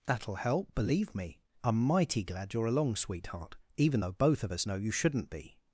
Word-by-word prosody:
"That'll 115 -7 -2
help, 145 - -1
believe 145 - 0
me. 90 -5 -9 0.2
I'm 115 -2 +2
mighty 135 - +3
glad 95 +2 -8
you're 115 -1 0
along, 125 0 +1
sweetheart. 90 -3 -2 0.2
Even 145 -7 +3
though 90 -2 -3
both 135 +6 +3
of 100 -5 -4
us 90 +4 +2
know 100 -2 -3
you 105 +3 -3
shouldn't 125 +2 0
be." - - -14
115 Hz, 200 wpm, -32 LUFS, 95-140 Hz, 0.2 s, mighty